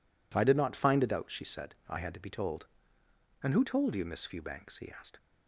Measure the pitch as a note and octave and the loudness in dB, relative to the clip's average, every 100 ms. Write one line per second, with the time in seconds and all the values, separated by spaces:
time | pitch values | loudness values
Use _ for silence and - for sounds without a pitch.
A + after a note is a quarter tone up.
0 | _ _ _ G#2 A2+ C#3 C3+ - C#3 C#3 | _ _ _ 2 6 6 2 4 4 6
1 | B2 F2 - - - - C#2+ - - D#2+ | 4 0 -4 -10 -8 -8 -10 -14 -8 -6
2 | E2+ - G2+ - F#2 D#2 - _ _ _ | -6 -8 -10 -4 -4 -4 -10 _ _ _
3 | _ _ _ _ C3+ E3 - C4+ C#4+ A2 | _ _ _ _ 2 2 2 2 0 0
4 | E2+ D#2+ - F2 D2+ C#2 - - - - | -2 -4 -4 -6 -8 -10 -12 -12 -12 -12
5 | - - _ _ | -16 -18 _ _